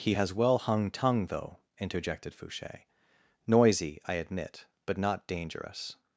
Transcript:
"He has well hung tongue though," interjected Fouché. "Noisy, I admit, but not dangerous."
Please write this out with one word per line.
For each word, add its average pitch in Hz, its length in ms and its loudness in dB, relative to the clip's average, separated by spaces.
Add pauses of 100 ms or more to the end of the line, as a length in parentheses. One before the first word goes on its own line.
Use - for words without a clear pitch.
"He 104 140 2
has 95 200 0
well 120 240 4
hung 107 360 0
tongue 120 340 2
though," - 320 -8 (220)
interjected 85 520 -6
Fouché. - 500 -14 (680)
"Noisy, 107 580 6
I 92 80 -4
admit, 85 520 -6 (200)
but 98 100 -2
not 98 300 -2
dangerous." - 720 -8 (200)